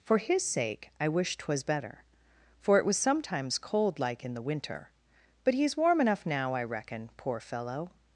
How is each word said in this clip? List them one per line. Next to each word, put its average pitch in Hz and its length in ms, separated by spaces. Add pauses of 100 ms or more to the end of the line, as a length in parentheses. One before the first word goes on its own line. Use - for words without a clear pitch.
For 220 140
his 359 260
sake - 460 (100)
I 151 80
wish 170 300
'twas 143 260
better, 143 400 (560)
for 202 180
it - 80
was 202 120
sometimes 190 600
cold 214 420
like 123 260
in 123 80
the 120 80
winter; 139 480 (540)
but 262 100
he's 277 240
warm 330 240
enough 220 240
now, 135 280
I 123 100
reckon, 113 540
poor 120 220
fellow!" 127 520 (240)